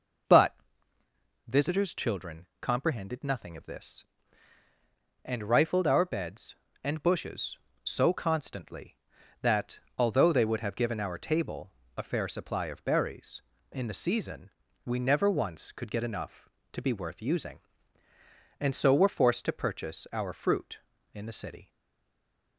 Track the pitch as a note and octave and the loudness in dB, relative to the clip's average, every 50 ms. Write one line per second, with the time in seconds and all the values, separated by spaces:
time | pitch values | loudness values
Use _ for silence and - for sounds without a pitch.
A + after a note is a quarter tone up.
0 | _ _ _ _ _ _ F3+ D3+ G2 - _ _ _ _ _ _ _ _ _ _ | _ _ _ _ _ _ 10 10 10 6 _ _ _ _ _ _ _ _ _ _
1 | _ _ _ _ _ _ _ _ _ A#2 A#2+ C#3 C#3+ - F3 F#3+ G3+ - - - | _ _ _ _ _ _ _ _ _ 0 2 2 2 2 0 0 -2 -2 -4 -4
2 | - B2+ G#2 F2 - F2 D#2+ E2 E2+ _ _ _ - - B2 B2+ - E3 C3+ A2+ | -2 -2 -2 -2 -6 -10 -12 -12 -16 _ _ _ -2 -2 -2 0 0 -2 -4 -2
3 | G2 G2 B2 B2+ - C#3 C3+ - - F2 E2+ D#2 - - D2+ - - - - - | -6 -8 -8 -6 -4 -4 -4 -4 -6 -12 -12 -12 -10 -10 -12 -10 -8 -10 -10 -10
4 | - _ _ _ _ _ _ _ _ _ _ _ _ _ _ _ _ _ _ _ | -14 _ _ _ _ _ _ _ _ _ _ _ _ _ _ _ _ _ _ _
5 | _ _ _ _ _ - B2+ A#2 G#2+ G#2 A#2 C3 D#3+ - - F#3 F3+ D3+ C3+ D3+ | _ _ _ _ _ -6 -6 -4 0 2 4 4 4 4 2 2 4 4 4 4
6 | F#3 - - G2+ F2+ E2+ G2 - - - - _ _ _ _ _ - C#3 D#3 D#3 | 2 2 -2 -4 -4 -6 -8 -10 -12 -12 -12 _ _ _ _ _ -4 -4 -4 0
7 | - E3+ F3+ E3+ - - F2 F#2+ G2+ G#2+ - _ _ _ _ _ _ - - - | 2 2 2 2 -2 -8 -8 -6 -8 -8 -8 _ _ _ _ _ _ -8 0 2
8 | C3 D#3+ F#3 - - E3 D#3+ D#3 - - - G2 D#2+ - - D2 - - _ _ | 2 2 2 0 0 0 -2 0 -4 -8 -10 -10 -12 -10 -12 -12 -12 -14 _ _
9 | _ _ _ _ - - _ _ - B2 A2 G#2 - - - - _ _ _ - | _ _ _ _ -20 -20 _ _ 0 2 2 2 0 -4 -14 -18 _ _ _ 0
10 | B2 A#2 G#2+ C3 D3 F3 D#3 C3 A2+ A2 A2 G#2+ - G2+ F#2+ - A#2+ A2+ A#2 A2 | 0 2 4 4 4 6 4 2 2 2 0 -2 -2 -4 0 0 0 0 0 -2
11 | G#2 F#2+ F2 E2+ - - D#3 E3 D#3 A#2 D#2 C#2+ D#2+ - _ _ _ _ _ - | -2 -4 -4 -8 -2 -2 0 0 0 -4 -6 -10 -10 -14 _ _ _ _ _ -10
12 | - - - A2+ G2 F#2 - G#2+ - - A2+ F#2+ F2 D#2+ D2 - _ C3 D3 E3 | -6 -4 -2 -2 -2 -2 -4 -6 -4 -4 -4 -2 -2 -4 -6 -6 _ 0 2 2
13 | A2+ D2+ - - - - - - _ _ _ _ _ _ - C3+ B2 A2 A2 - | 0 -2 -6 -8 -12 -14 -14 -14 _ _ _ _ _ _ -6 -6 -4 -2 -2 0
14 | - F3 E3 C3 - - D#2+ C2+ F2+ G#2+ _ _ _ _ _ _ _ B2 B2 B2 | 0 0 0 0 -2 -6 -8 -10 -14 -20 _ _ _ _ _ _ _ -2 -2 0
15 | B2 C3 C#3+ D3 G3+ G3+ F#3+ D3+ A2+ F#2 E2+ - - - - - B2 A2+ - A#2 | 4 2 4 4 4 2 2 2 0 -2 -4 -8 -12 -12 -8 -8 -8 -4 -2 -2
16 | A#2 A#2 G#2+ F2+ D#2 - - - - _ _ _ _ _ - - B2 C3+ A#2 F#2+ | -2 -2 -2 -4 -6 -6 -10 -20 -20 _ _ _ _ _ -10 -4 -2 -2 -2 -2
17 | F#2 E2 - - G#2+ B2 E3+ E3+ - - C#2 D#2+ _ _ _ _ _ _ _ _ | -4 -8 -8 -6 -2 -2 -2 -2 -2 -6 -10 -14 _ _ _ _ _ _ _ _
18 | _ _ _ _ - - - - _ _ _ _ D3+ C#3 C3 - - C#3 C3+ D3 | _ _ _ _ -20 -20 -20 -20 _ _ _ _ -2 0 2 4 4 6 6 6
19 | F#3 G3 - - C3+ A#2+ A#2+ - - - - - - A2+ - - - D#2+ - - | 4 2 4 4 4 4 4 2 -4 -4 -4 -2 -4 -4 -4 -4 -8 -6 -6 -8
20 | - - - A2+ G2+ F#2 F2+ - - F#3 D#3 F#2+ - _ - - _ _ _ _ | -8 -6 -4 -4 -4 -4 -6 -4 0 0 0 0 -2 _ -20 -20 _ _ _ _
21 | _ _ _ G#2 G#2 A2+ A2 - - F2 - - F#2+ _ _ _ _ _ _ _ | _ _ _ -10 -8 -8 -8 -8 -8 -8 -10 -14 -20 _ _ _ _ _ _ _
22 | _ _ _ _ _ _ _ _ _ _ _ | _ _ _ _ _ _ _ _ _ _ _